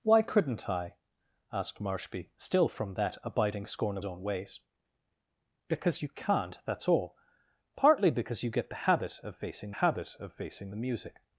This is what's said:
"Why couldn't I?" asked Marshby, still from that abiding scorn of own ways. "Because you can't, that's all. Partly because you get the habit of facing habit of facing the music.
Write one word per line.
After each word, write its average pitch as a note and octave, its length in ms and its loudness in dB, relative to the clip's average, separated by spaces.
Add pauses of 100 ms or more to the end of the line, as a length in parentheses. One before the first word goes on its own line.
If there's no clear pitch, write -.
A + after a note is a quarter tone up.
"Why A3 180 8
couldn't E3 460 2
I?" F2+ 280 -2 (580)
asked G2 260 -4
Marshby, F#2+ 560 -4
still F#3 320 2
from G2 280 -4
that G2+ 280 0
abiding G#2 440 0
scorn G2+ 300 -2
of F#2 60 -4
own F2+ 180 -6
ways. G2 380 -4 (1080)
"Because - 340 0
you D3 80 -4
can't, G2 560 -2
that's - 220 -2
all. G#2+ 280 2 (600)
Partly B3+ 340 6
because A#2+ 340 -2
you A#2+ 60 0
get A2+ 200 -2
the G#2 60 -8
habit A2+ 480 0
of G#2 120 -8
facing G2+ 360 -6
habit F#2 500 -2
of G2 120 -10
facing G2 380 -8
the G2+ 80 -8
music. A2+ 440 -6 (180)